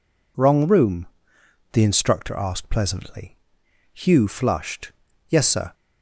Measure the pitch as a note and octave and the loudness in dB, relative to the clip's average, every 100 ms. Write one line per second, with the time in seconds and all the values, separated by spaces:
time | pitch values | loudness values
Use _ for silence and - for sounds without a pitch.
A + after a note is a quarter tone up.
0 | _ _ _ - C3+ D3 D#3 G3+ A2+ F2 | _ _ _ 0 2 2 2 2 2 -2
1 | F2 _ _ _ _ _ _ A2+ G#2+ G2+ | -12 _ _ _ _ _ _ 0 2 2
2 | - A2 - - G2 F2+ - A2+ G2+ F#2 | 0 -2 -4 -8 -6 -6 -4 -2 -2 -6
3 | - - F#2 _ _ _ _ _ _ - | -12 -16 -18 _ _ _ _ _ _ -6
4 | - D#3+ G#2 - A#2+ E2 - - - _ | 2 2 2 -2 -4 -4 -8 -16 -18 _
5 | _ _ _ D#3+ B2+ - - _ _ _ | _ _ _ 2 2 0 -4 _ _ _